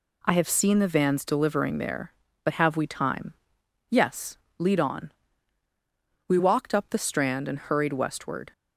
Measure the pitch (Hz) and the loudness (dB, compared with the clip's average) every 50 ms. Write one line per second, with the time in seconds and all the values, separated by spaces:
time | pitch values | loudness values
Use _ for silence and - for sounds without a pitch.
0 | _ _ _ _ - - 175 175 160 - - - - 196 208 208 202 180 160 151 | _ _ _ _ -2 0 0 0 0 0 -2 0 2 2 2 2 2 2 2 2
1 | 143 139 139 139 - - 151 143 151 156 151 143 139 - 151 151 - - - - | 2 2 0 -2 -2 -4 -2 0 0 0 0 -2 -2 -2 -2 -4 -4 -6 -6 -8
2 | - - _ _ _ _ _ _ _ 156 - - 165 160 156 160 156 - - - | -10 -14 _ _ _ _ _ _ _ -4 2 2 2 2 2 0 -4 -4 -4 -2
3 | 143 131 - - - - - _ _ _ _ _ _ _ _ _ _ _ 233 247 | -2 -2 -2 -4 -8 -14 -16 _ _ _ _ _ _ _ _ _ _ _ 2 2
4 | 175 - - - - - - _ _ _ _ _ 175 190 202 175 151 131 135 156 | 2 2 0 -10 -12 -12 -14 _ _ _ _ _ 0 2 4 2 2 0 -2 -8
5 | 165 151 _ _ _ _ _ _ _ _ _ _ _ _ _ _ _ _ _ _ | -10 -14 _ _ _ _ _ _ _ _ _ _ _ _ _ _ _ _ _ _
6 | _ _ _ _ _ - 185 180 180 185 208 262 - - - 202 - _ - 220 | _ _ _ _ _ 2 2 4 6 4 4 4 2 0 0 0 0 _ -4 -4
7 | - - - 151 139 131 127 135 143 143 139 143 - - 151 147 147 147 143 127 | -4 -2 0 0 0 0 0 -2 -4 -6 -6 -8 -4 -2 0 0 0 0 0 -2
8 | 123 127 - - - - - 65 - - _ _ _ _ _ | -2 -4 -4 -10 -10 -8 -10 -10 -10 -14 _ _ _ _ _